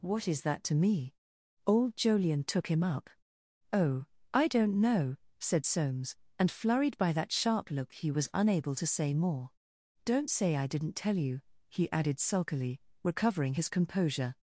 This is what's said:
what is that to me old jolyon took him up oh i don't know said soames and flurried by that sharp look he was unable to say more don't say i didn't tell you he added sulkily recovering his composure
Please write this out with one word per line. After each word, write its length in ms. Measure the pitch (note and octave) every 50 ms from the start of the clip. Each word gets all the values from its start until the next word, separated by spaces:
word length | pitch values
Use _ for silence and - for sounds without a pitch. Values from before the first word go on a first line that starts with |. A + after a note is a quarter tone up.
what 260 | - F3 G3+ A3+ -
is 140 | F#3+ D#3 C#3
that 220 | - D3+ D3 C#3+ -
to 100 | - D#3
me 400 | D3 F3 G#3 G#3+ D#3+ B2+ C3+ _ _ _ _ _ _ _ _ _ _ _
old 280 | - G#3 A#3 B3 B3 -
jolyon 500 | - - A3+ G#3+ G3+ F#3 E3 D3+ C#3+ C#3+
took 200 | - - F#3 -
him 160 | - D#3+ D#3+
up 300 | F3 F#3 C#3+ C3 _ - - _ _ _ _ _ _ _ _ _ _ _
oh 360 | - G3+ F3 C#3+ C3 C3 C#3 _ - - - _ -
i 140 | B3+ D4+
don't 340 | E4 - A#3 A3 G#3 G3 G3+
know 340 | G#3+ A#3+ A#3+ F#3+ C#3+ C3 C#3 _ - - _ _
said 280 | - - F#3 D#3+ -
soames 500 | - - E3+ D3+ C3+ C3 C3 B2+ - - - - - - -
and 140 | F#3 E3+
flurried 440 | - - - A3 A#3 C4 C#4+ C#4+ -
by 140 | - F#3+ F3
that 220 | D#3 D#3 - -
sharp 360 | - - - A3+ A3+ G#3 - -
look 240 | D3 C#3 C3 _
he 160 | - - - D3+
was 220 | C3+ D3+ D3 -
unable 440 | - F3+ G#3 G#3+ G3+ E3 C#3 C#3+ C#3
to 100 | - E3+
say 260 | D3+ - - D#3 C#3+
more 380 | C#3+ D3+ E3+ F#3 D#3 C3 B2+ - _ _ _ _ _ _ _ _ _ _ _
don't 260 | - A#3+ C#4 D4 -
say 260 | - - G#3 F3 D#3
i 120 | C#3 C#3
didn't 300 | C3+ D3 D3 D#3 D#3 -
tell 200 | - - G#3 G#3
you 240 | F#3 D3 C3 B2+ C3+ _ - - - _ _
he 200 | - - E3+ -
added 280 | - D#3+ D3+ D3+ C#3 -
sulkily 600 | - - G#3 F#3 E3+ - D#3 C3+ B2+ B2 B2 - - - - _
recovering 520 | - F3 E3 - G#3 A#3 G3 F3 C#3 C3
his 160 | C3 E3+ E3 -
composure 680 | - F#3 F3 - - G3 F3+ D3+ C3+ - B2+ B2 C3+ _ _ _ _